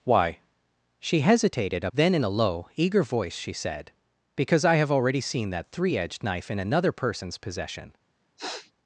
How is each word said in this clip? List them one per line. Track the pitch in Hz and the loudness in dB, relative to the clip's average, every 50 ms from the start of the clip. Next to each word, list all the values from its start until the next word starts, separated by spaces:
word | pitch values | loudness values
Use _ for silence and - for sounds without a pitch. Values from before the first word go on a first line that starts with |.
| _ | _
"Why?" | 123 117 101 87 85 85 _ _ _ _ _ _ _ _ _ _ _ _ _ | 4 4 4 4 2 -2 _ _ _ _ _ _ _ _ _ _ _ _ _
She | - - - 160 | -4 0 0 2
hesitated | 127 175 233 226 - 202 - 127 101 90 90 87 92 | 4 4 4 4 4 0 0 0 -2 -2 -2 -2 -4
a | 92 | -2
then | - 135 156 185 190 | 0 2 2 4 4
in | 156 123 | 2 2
a | 98 98 | 0 2
low, | 107 113 101 85 85 85 - _ | 2 2 2 0 -2 -8 -10 _
eager | - 165 185 196 208 | 0 0 2 4 2
voice | 151 - 127 117 95 82 - | 2 2 0 -2 -2 -4 -6
she | - - - | -8 -10 -8
said: | 90 - - 90 78 73 76 - _ _ _ _ _ _ _ _ _ | -8 -6 -6 -6 -6 -6 -10 -16 _ _ _ _ _ _ _ _ _
"Because | - 139 - 175 156 156 | -4 0 2 2 4 6
I | 170 165 | 4 4
have | 156 151 139 | 4 4 2
already | 147 135 120 127 131 139 | 2 2 2 2 0 0
seen | 117 - - 131 107 98 | -4 -2 -4 -2 -2 -2
that | 90 85 82 _ | -4 -4 -6 _
three | - - 180 190 147 101 | -6 -2 -2 0 0 0
edged | 87 82 - - | -2 -4 -6 -6
knife | - 107 92 87 - - | -4 -4 -4 -4 -4 -4
in | 113 101 | -4 -4
another | 92 101 131 175 180 170 | -2 0 0 2 2 0
person's | - - - 120 98 - 95 90 - | -2 0 -4 -4 -4 -4 -10 -10 -12
possession." | - - 104 87 90 80 - - - - - - _ _ _ _ _ _ _ _ _ - - - 427 - _ _ _ _ | -10 -10 -8 -8 -8 -8 -8 -10 -14 -14 -16 -20 _ _ _ _ _ _ _ _ _ -12 -10 -10 -12 -14 _ _ _ _